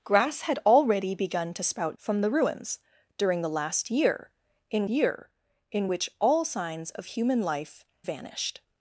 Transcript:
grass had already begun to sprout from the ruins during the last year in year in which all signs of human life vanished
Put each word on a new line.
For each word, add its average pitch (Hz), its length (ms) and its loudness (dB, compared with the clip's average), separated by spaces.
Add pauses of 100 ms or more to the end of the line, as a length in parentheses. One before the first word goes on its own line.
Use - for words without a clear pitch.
grass 226 380 4
had - 240 -2
already 208 500 6
begun 175 380 -4
to 175 100 -6
sprout 170 340 -4
from 208 260 -2
the 208 80 2
ruins 262 500 -2 (380)
during 180 240 0
the 165 80 -2
last 156 400 -4
year 240 420 0 (380)
in 208 180 0
year 233 440 -2 (400)
in 202 160 -2
which 180 320 -4
all 311 260 2
signs 165 480 -8
of - 120 -12
human 240 380 0
life 151 420 -6 (160)
vanished - 600 -8 (200)